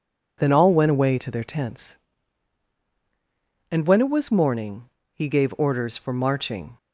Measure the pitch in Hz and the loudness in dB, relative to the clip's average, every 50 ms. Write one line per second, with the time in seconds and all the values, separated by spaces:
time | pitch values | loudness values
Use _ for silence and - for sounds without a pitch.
0 | _ _ _ _ _ _ _ _ 151 139 143 147 170 190 180 156 151 156 147 135 | _ _ _ _ _ _ _ _ 0 2 4 6 6 6 6 4 4 4 2 2
1 | 139 135 131 123 - 127 113 117 117 - - 156 135 117 - - - - - _ | 2 2 0 -2 -4 -6 -8 -8 -8 -6 -6 -6 -6 -6 -8 -12 -20 -20 -20 _
2 | _ _ _ _ _ _ _ _ _ _ _ _ _ _ _ _ _ _ _ _ | _ _ _ _ _ _ _ _ _ _ _ _ _ _ _ _ _ _ _ _
3 | _ _ _ _ _ _ _ _ _ _ _ _ _ _ 170 165 151 170 190 214 | _ _ _ _ _ _ _ _ _ _ _ _ _ _ -4 -2 2 4 4 4
4 | 254 269 285 302 285 - 226 190 160 139 120 113 107 104 98 107 120 _ _ _ | 4 0 0 -2 -2 0 0 2 2 2 0 -2 -6 -8 -10 -14 -18 _ _ _
5 | _ _ _ _ 156 143 143 143 139 127 - - 151 143 131 123 120 117 - - | _ _ _ _ -6 -2 0 0 0 0 -2 -2 -2 -2 -2 -2 -4 -6 -8 -8
6 | _ 135 127 127 127 135 139 135 - - 123 95 78 73 120 _ _ _ | _ -6 -4 -2 -2 -2 -2 -2 -4 -8 -8 -10 -10 -14 -18 _ _ _